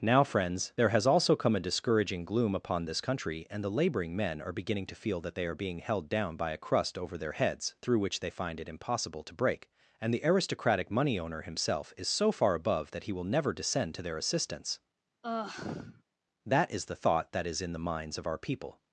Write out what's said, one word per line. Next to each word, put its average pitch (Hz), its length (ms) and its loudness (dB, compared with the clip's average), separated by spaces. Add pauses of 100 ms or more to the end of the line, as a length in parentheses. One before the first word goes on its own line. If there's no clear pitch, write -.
Now, 123 200 8
friends, 90 520 0
there 117 140 6
has 107 180 6
also 160 280 6
come 113 200 4
a 95 120 0
discouraging 98 560 2
gloom 104 300 2
upon 87 320 -2
this 80 160 -4
country 82 500 -4
and 104 140 -6
the 101 60 -2
laboring 104 440 0
men 87 280 -2
are 90 100 -6
beginning 98 360 -4
to - 80 -12
feel 92 260 -2
that 85 140 -6
they 90 100 -2
are 82 100 -4
being 90 220 -6
held 87 320 -2
down 98 260 -2
by 82 160 -2
a 78 60 -6
crust - 400 0
over 87 200 -8
their 78 140 -6
heads - 500 -2
through 120 180 2
which 98 200 -2
they 90 100 -4
find 82 300 -6
it 80 80 -8
impossible 80 560 -6
to - 100 -14
break, 104 360 0 (320)
and 117 120 0
the 127 120 -2
aristocratic 135 680 2
money 123 260 2
owner 82 240 -4
himself 82 540 -4
is 95 140 -6
so 214 200 2
far 107 260 4
above 82 360 0
that 85 120 -8
he 104 100 -6
will 90 100 -4
never 117 300 0
descend 95 400 -2
to - 80 -8
their 82 160 -4
assistance. - 600 -4 (1600)
That 135 280 4
is 101 140 -4
the 87 100 -6
thought 82 340 2
that 87 160 -2
is 82 140 -4
in 87 100 -4
the 82 80 -4
minds 82 400 -4
of 85 80 -6
our 80 120 -2
people. - 420 -8 (120)